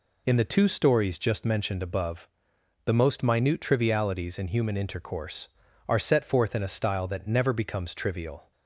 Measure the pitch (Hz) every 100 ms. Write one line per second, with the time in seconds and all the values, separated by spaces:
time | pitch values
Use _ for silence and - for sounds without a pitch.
0 | _ _ - 123 113 - 202 - 147 120
1 | 98 87 - 107 113 110 - 95 90 95
2 | 85 85 - _ _ _ _ _ - 117
3 | 135 - 123 117 131 165 - 131 117 107
4 | 107 90 87 87 92 113 110 101 95 90
5 | - 87 78 - - _ _ _ - 117
6 | - 151 - 131 110 110 95 - 104 95
7 | 92 95 90 117 127 113 104 101 87 -
8 | 104 87 80 71 _ _